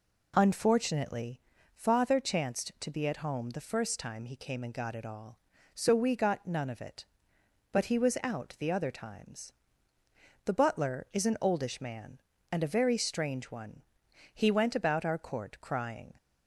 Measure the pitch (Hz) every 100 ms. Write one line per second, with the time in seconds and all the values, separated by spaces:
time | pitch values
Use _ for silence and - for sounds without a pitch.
0 | _ _ _ 190 196 - 220 226 - 151
1 | - 120 117 127 _ _ _ _ - 233
2 | 247 269 - 180 135 120 - _ - 151
3 | 147 147 151 131 120 135 - 220 226 -
4 | 123 110 120 131 - 127 120 117 117 113
5 | 113 107 113 117 _ _ _ - - 226
6 | 254 247 208 196 - 170 135 120 107 -
7 | - _ _ _ _ _ _ 196 196 233
8 | 247 - 254 170 - - 151 185 147 -
9 | 110 101 - - - _ _ _ _ _
10 | _ _ - _ - 196 294 - 139 127
11 | - 202 202 220 190 170 127 - 127 113
12 | 107 - _ _ _ 170 156 - 254 233
13 | - - 151 131 - 120 107 - _ _
14 | _ - - - 220 208 233 240 165 151
15 | 165 160 - 123 101 - - 135 117 113
16 | - - _ _